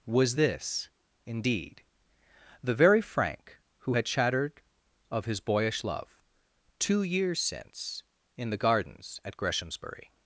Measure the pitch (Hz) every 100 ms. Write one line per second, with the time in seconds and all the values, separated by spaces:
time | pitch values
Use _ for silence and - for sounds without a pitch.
0 | - 120 127 131 147 73 - - - _
1 | _ _ - 113 117 107 - - _ _
2 | _ _ _ - - - 123 117 170 214
3 | - - 90 - - - _ _ - 120
4 | 113 - 123 127 143 - _ _ _ _
5 | _ 117 107 107 - 104 110 - 107 -
6 | - _ _ _ _ _ _ _ - 202
7 | 190 185 190 165 - - - - - -
8 | _ _ _ - 120 104 113 113 87 -
9 | - - 98 - 92 85 82 - - -
10 | - _